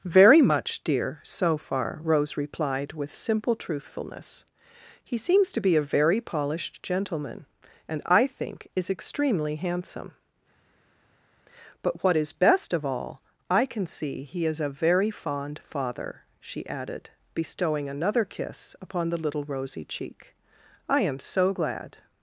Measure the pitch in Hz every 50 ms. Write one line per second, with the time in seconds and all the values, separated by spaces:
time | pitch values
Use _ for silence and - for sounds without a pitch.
0 | - 180 165 185 190 214 285 330 277 165 151 135 - - - - _ - 143 123
1 | 101 127 160 147 - - - - 185 170 160 151 - - 139 131 120 - - 151
2 | 156 160 160 147 147 151 - 151 143 143 - - 160 139 135 135 143 143 160 156
3 | 143 143 - - - - 220 214 - 254 233 226 - - 160 143 - - - -
4 | 73 - - - - - - - - _ _ _ _ _ _ - - - - _
5 | _ - 247 220 - - 349 403 381 - - 220 180 190 170 151 147 147 - 143
6 | 151 160 185 233 226 - - 151 143 143 156 165 - - - - - - 180 190
7 | 202 - 175 151 147 123 - - 151 _ _ _ - - _ _ _ - 160 151
8 | - - 180 202 262 269 _ _ 139 - - - - - _ 185 180 - 190 -
9 | - - - - 285 285 220 160 151 151 151 147 170 175 175 180 175 - - -
10 | - - - _ _ _ _ _ _ _ _ _ _ _ _ _ _ _ _ _
11 | _ _ _ _ _ _ _ _ _ - - - - - - _ - 180 170 -
12 | - 185 175 156 151 - - _ 180 208 339 381 - - - 156 147 139 131 123
13 | 131 123 143 - _ _ _ _ _ _ 180 202 262 262 - 226 190 - - -
14 | 160 143 131 - 143 - - 180 165 160 156 151 156 143 139 - 165 165 175 185
15 | 202 220 208 - - 160 143 143 139 143 147 - _ _ - 143 131 123 - -
16 | - - - - _ _ _ _ - - - 151 - - 143 139 131 - - -
17 | _ - _ _ _ _ _ 160 160 - - - 185 160 151 147 143 139 139 143
18 | 156 196 220 240 208 _ - - 143 - - - - - - _ - - - 175
19 | 170 170 170 165 160 151 143 147 143 147 139 135 135 135 - 160 151 - - -
20 | - - - _ - - _ _ _ _ _ _ _ - - _ _ - 269 285
21 | 220 156 131 135 - - - 190 185 190 190 180 160 131 110 - - 151 - -
22 | _ _ _ _